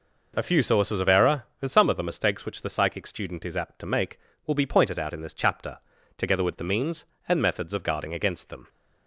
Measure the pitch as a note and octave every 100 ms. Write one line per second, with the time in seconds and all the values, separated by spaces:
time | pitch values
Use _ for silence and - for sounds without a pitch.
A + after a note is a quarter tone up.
0 | _ _ _ - - F3 - A2 G2+ G2+
1 | F#2 F#2+ B2 D3 - _ C3+ A3 F3+ F2
2 | F2 - G#2+ G#2 - - G2 - G2 G2
3 | - - F#2 E2+ F2+ E2+ - _ F2 A#2+
4 | F#2+ - _ _ - C#3+ C#3 G3 A#2 E2+
5 | D2+ D#2+ D#2+ - G#2+ - D2 C2+ _ _
6 | _ - F2+ F#2 F2+ D#2 F2+ G#2 D3 E3+
7 | - _ - F3+ G2 - E2+ G2 E2+ D#2
8 | D2+ E2 G2+ F2 - C2 B1 _ _ _